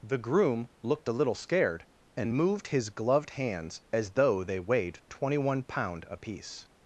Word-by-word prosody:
The 125 +5 -1
groom 120 - +2
looked 150 -4 -1
a - - +2
little 150 +6 +2
scared, - - +1 0.3
and 115 - -1
moved 185 +9 +2
his 130 -7 +1
gloved 130 +8 +2
hands 95 -11 -5
as 110 -4 0
though 100 -8 +4
they 95 0 -3
weighed 90 -6 0
twenty 145 +1 -1
one 135 -1 +1
pound 85 -9 -4
apiece. - - -10
120 Hz, 165 wpm, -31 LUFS, 105-140 Hz, 0.3 s, though